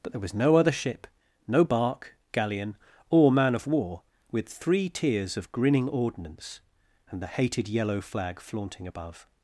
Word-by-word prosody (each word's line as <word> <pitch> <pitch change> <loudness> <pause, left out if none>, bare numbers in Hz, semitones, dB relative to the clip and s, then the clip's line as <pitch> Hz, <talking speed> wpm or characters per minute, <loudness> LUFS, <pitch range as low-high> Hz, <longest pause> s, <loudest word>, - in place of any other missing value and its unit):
But - - -10
there - - -7
was - - -7
no 140 +9 +5
other 165 0 +6
ship, 140 - -5 0.4
no 135 +10 +6
bark, 120 -5 0 0.2
galleon, 105 -1 -3 0.3
or 155 -5 +8
man 130 -2 +4
of 115 - -7
war, 95 - -1 0.3
with 115 -2 -3
three 185 +3 -1
tiers 110 - -2
of 95 -4 -8
grinning 135 +1 +2
ordnance, 115 - -6 0.5
and 90 - -10
the 95 - -7
hated 120 +2 -2
yellow 105 -2 -2
flag 90 -1 -7
flaunting 100 -4 -9
above. 85 -2 -13
115 Hz, 165 wpm, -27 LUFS, 100-140 Hz, 0.5 s, or